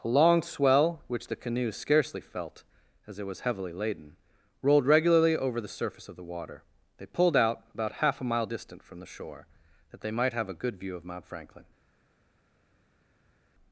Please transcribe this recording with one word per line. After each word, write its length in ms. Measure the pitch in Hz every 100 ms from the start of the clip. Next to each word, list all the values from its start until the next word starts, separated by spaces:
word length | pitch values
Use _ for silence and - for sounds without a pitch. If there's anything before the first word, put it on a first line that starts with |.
A 40 | 117
long 340 | 131 165 170
swell, 640 | - - 139 135 165 165
which 220 | - 120 -
the 80 |
canoe 360 | 110 123 120 120
scarcely 500 | - - 151 - 95
felt, 420 | - 92 82 - _ _ _ _
as 140 | - 98
it 80 | 98
was 140 | 92
heavily 300 | 127 101 92
laden, 440 | 85 110 82 76 - _ _ _ _
rolled 240 | 139 147 127
regularly 500 | 156 165 170 165 160
over 240 | 131 117
the 60 | 107
surface 420 | - 113 - -
of 60 |
the 80 | 90
water. 400 | 87 87 80 73 _ _ _ _
They 80 |
pulled 320 | 98 - 180 139
out 280 | 113 120 _
about 260 | - 110 -
half 180 | 151 -
a 40 |
mile 240 | 127 117
distant 360 | 107 113 - 90
from 200 | - 87
the 40 |
shore, 440 | 92 - 82 73 - _ _ _ _
that 80 | -
they 120 | 110
might 220 | 113 127
have 160 | 120 98
a 120 | 85
good 180 | 123 98
view 160 | 95
of 80 | 90
Mount 220 | 85 90
Franklin. 400 | - 85 76 73 - _ _ _ _ _ _ _ _ _ _ _ _ _ _ _ _ _ _ _ _